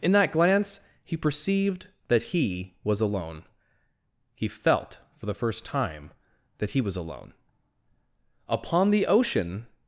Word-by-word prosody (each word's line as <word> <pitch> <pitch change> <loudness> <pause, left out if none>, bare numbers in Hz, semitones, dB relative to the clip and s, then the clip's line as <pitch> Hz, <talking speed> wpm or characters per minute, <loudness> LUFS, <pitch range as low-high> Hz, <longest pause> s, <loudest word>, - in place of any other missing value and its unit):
In 180 - +3
that 200 -3 +6
glance 200 +4 +3 0.2
he 165 - -5
perceived 185 +6 0 0.2
that 120 -2 +4
he 95 - -2
was 105 0 0
alone, 90 -7 -2 0.9
he - - -2
felt - - 0 0.2
for - - -12
the 105 - -2
first 115 -5 -3
time 75 -1 -4 0.5
that 105 - -3
he 135 - +2
was 100 -5 -3
alone 80 -2 -9 1.2
upon 185 +4 +2
the 210 -1 +4
ocean! 115 - +2
130 Hz, 135 wpm, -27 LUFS, -, 1.2 s, that